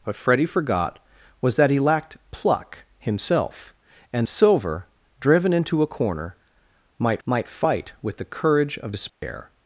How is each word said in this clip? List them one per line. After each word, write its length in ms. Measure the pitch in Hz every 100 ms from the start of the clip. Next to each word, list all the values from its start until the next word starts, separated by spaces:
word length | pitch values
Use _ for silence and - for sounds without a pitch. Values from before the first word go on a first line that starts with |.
What 120 | -
Freddy 300 | 101 - 123
forgot 540 | 165 185 143 92 80 - _ _ - _
was 140 | 127
that 140 | 120 143
he 100 | 139
lacked 380 | 143 156 - - _
pluck 480 | - 202 120 - - - _
himself, 760 | - 104 - 170 85 - - _ _ - _
and 140 | 120 117
Silver, 580 | - 214 180 90 78 - _ _ _
driven 320 | 135 170 185
into 300 | 170 160 156
a 60 | 151
corner, 480 | - 117 78 85 - _ _ _ _ _ _
might 240 | 120 107
might 220 | - 120 -
fight 460 | - 160 110 - -
with 160 | 110 -
the 80 |
courage 540 | - - 160 147 147 -
of 140 | 110
despair. 600 | 101 - _ - - - _